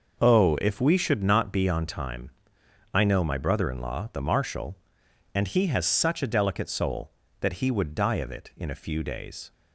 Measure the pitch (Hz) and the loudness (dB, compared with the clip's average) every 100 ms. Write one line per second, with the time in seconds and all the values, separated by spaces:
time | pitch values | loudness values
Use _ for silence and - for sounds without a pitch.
0 | _ _ 123 117 90 76 104 - 131 180 | _ _ 6 8 6 4 0 0 2 2
1 | - 123 98 107 - 98 95 82 80 - | 0 0 2 2 2 0 2 0 -2 -6
2 | 65 60 62 _ _ _ _ _ _ 95 | -6 -8 -12 _ _ _ _ _ _ 2
3 | 104 98 82 69 76 104 80 64 62 67 | 4 4 2 0 0 0 0 -2 -6 -6
4 | 110 71 71 120 - - 62 98 _ _ | -6 -4 0 0 -2 -6 -8 -10 _ _
5 | _ _ _ 196 202 180 196 110 - - | _ _ _ -2 0 0 0 0 0 0
6 | 165 - 120 110 101 - - - 78 57 | -2 -2 -2 0 0 -2 -8 -4 -2 -4
7 | 53 _ _ _ 98 87 131 113 80 78 | -10 _ _ _ -4 0 0 0 -2 0
8 | 107 101 64 58 - - 80 67 - 78 | 0 0 -4 -8 -14 -8 -6 -6 -4 -4
9 | 76 55 50 - - _ _ | -4 -8 -10 -14 -18 _ _